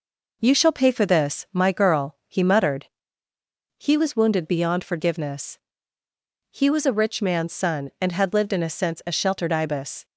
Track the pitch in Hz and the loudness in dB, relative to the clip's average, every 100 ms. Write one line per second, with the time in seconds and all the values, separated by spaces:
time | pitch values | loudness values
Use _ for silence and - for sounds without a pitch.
0 | _ _ _ _ 233 277 320 311 262 247 | _ _ _ _ 2 4 2 4 0 2
1 | 190 175 147 - - 180 190 180 196 156 | 2 2 2 -6 -6 0 0 2 2 2
2 | 139 _ _ - 185 208 170 135 - _ | -2 _ _ 0 2 4 2 -2 -10 _
3 | _ _ _ _ _ _ _ _ - 302 | _ _ _ _ _ _ _ _ 0 2
4 | 311 220 220 196 160 170 170 180 - 165 | 2 2 2 2 0 0 0 -2 -4 -2
5 | 170 160 147 143 - - _ _ _ _ | -2 -2 -6 -8 -12 -16 _ _ _ _
6 | _ _ _ _ _ - 277 302 285 214 | _ _ _ _ _ 0 0 2 0 0
7 | 220 - 190 170 165 - 180 151 139 _ | -2 0 -2 0 -4 -4 -2 -2 -6 _
8 | 185 175 196 208 208 185 165 - 175 165 | -4 -2 0 0 0 -2 -4 -4 -4 -4
9 | - - 190 190 165 160 156 147 139 - | -6 -4 -2 -2 -2 -2 -2 -4 -6 -14
10 | - | -20